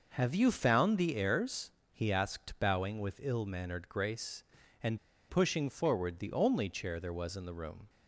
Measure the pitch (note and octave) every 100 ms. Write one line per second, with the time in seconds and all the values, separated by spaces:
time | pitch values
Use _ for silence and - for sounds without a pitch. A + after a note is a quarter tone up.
0 | _ - B2 F3 B3 - B2+ A#2 F3+ G#3+
1 | E3+ A#2 G2 C3+ B3+ - - _ _ -
2 | A2 F#2+ G2+ - - - G#2 F#2 F#2+ G#2+
3 | G2+ - C#3+ A#2+ G2+ F#2 F2+ F2 - G#2
4 | G2+ A2+ - - _ - - _ A#2 A2+
5 | _ _ _ F3 F3 D#3+ C#3 - E3 G#2+
6 | F2+ F2 G2 F2+ A3 A#3 G2 - F#2+ E2
7 | F2 E2+ E2+ F#2+ F2+ E2+ D#2+ F2+ G2+ _